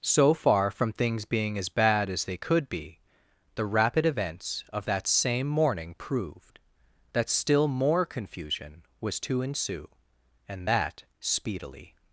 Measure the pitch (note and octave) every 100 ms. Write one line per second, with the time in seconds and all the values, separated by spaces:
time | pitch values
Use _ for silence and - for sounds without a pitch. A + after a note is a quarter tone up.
0 | - - C#3+ E3 C#3 G2+ G2+ - A2+ -
1 | A#2 A2+ G#2+ A2+ G#2+ G2+ F#2 - A2 G#2+
2 | G2 F#2+ - F#2 - E3 C#3 E2+ D2+ -
3 | _ _ _ _ _ - G#2+ A2 A2+ D#3+
4 | D#3+ B2 F2+ E2+ - - - G#2 G2+ G2
5 | - - B2+ A#2+ C#3 D3+ D3+ F#2 E2 -
6 | - C3 E2+ - _ - _ _ _ _
7 | _ A#2+ A2+ - - C#3+ D3+ C3 C3+ E3+
8 | F3 C3 G2 - D2+ - D2 D#2 _ _
9 | A2 - - B2+ C3 C#3+ - E2+ - _
10 | _ _ _ _ - F#2+ F2+ A2+ D2+ -
11 | _ _ - - - F#2+ C#2 C#2 - _
12 | _